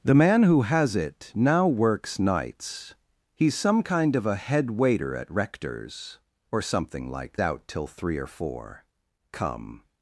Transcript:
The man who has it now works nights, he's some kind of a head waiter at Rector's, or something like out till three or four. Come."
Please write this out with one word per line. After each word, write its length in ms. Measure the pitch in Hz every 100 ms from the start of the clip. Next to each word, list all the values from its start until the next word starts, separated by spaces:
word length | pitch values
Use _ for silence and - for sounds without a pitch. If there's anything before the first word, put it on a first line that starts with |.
The 120 | 123
man 260 | 139 170 226
who 220 | 202 156
has 320 | 104 160 143
it 360 | 101 76 - -
now 320 | - 131 165 185
works 500 | 113 113 104 - -
nights, 800 | 95 90 62 - - - - - _ _ _
he's 180 | _ 160
some 300 | - 202 220
kind 320 | - 175 156
of 100 | 131
a 100 | 107
head 360 | 101 - 147 127
waiter 440 | 110 131 104 69
at 140 | 62 65
Rector's, 880 | 87 101 - 71 57 55 - - - _ _ _
or 80 | 113
something 520 | - 95 78 69 64
like 260 | 65 64 -
out 260 | 87 67 -
till 220 | 82 73
three 300 | - 90 76
or 80 | 65
four. 580 | - 80 62 53 50 _ _ _ _ _
Come." 500 | - 87 58 55 58 _ _